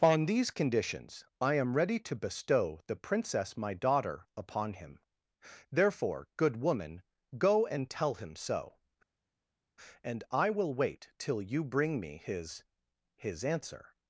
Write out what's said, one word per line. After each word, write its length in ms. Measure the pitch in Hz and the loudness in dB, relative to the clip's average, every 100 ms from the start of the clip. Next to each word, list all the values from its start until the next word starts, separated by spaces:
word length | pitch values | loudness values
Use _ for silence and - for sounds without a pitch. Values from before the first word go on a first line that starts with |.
On 220 | 165 160 | 8 6
these 240 | 156 226 247 | 4 2 0
conditions 760 | - 143 113 - 67 60 - - _ | 2 4 4 2 -6 -10 -18 -20 _
I 140 | 131 147 | 2 4
am 160 | 127 | 2
ready 240 | 131 180 226 | 2 2 -2
to 160 | - | -4
bestow 640 | 120 104 - - 131 87 78 - | -4 -4 -6 4 4 4 -4 -8
the 80 | |
princess 600 | 110 - 208 - 113 95 | -8 0 -2 0 -2 -2
my 200 | - 104 | -6 -6
daughter 500 | 95 131 139 104 73 - | 0 2 2 0 -8 -12
upon 380 | - 98 107 107 | -14 -6 -4 -4
him; 260 | 98 78 67 _ _ _ _ - - _ | -6 -14 -18 _ _ _ _ -20 -20 _
therefore, 560 | 139 202 - 107 73 - - | 2 2 2 -2 -2 -8 0
good 200 | 156 113 | 0 2
woman, 460 | 151 127 78 85 _ _ _ 123 | -2 -2 -4 -12 _ _ _ 0
go 300 | 190 214 226 | 4 4 2
and 200 | 143 131 | -2 -4
tell 280 | - 151 | -2 -2
him 200 | 113 82 | -2 -10
so, 420 | 80 - 98 - _ _ _ _ _ _ _ _ _ _ _ - - | -10 -4 -4 -4 _ _ _ _ _ _ _ _ _ _ _ -20 -12
and 180 | 123 117 - | -8 -8 -2
I 200 | 131 196 | 2 2
will 240 | 208 175 | 2 0
wait 380 | 127 120 71 - _ | 2 0 0 -20 _
till 220 | - 113 | -4 -2
you 240 | 98 139 | -2 -4
bring 340 | 147 127 156 143 | 0 0 0 -2
me 200 | 80 76 | -4 -10
his 460 | - 92 82 - _ _ _ _ _ _ | -6 -6 -6 -14 _ _ _ _ _ _
his 260 | 113 82 | -8 -4
answer." 540 | 131 160 - - - _ | -4 -4 -6 -16 -18 _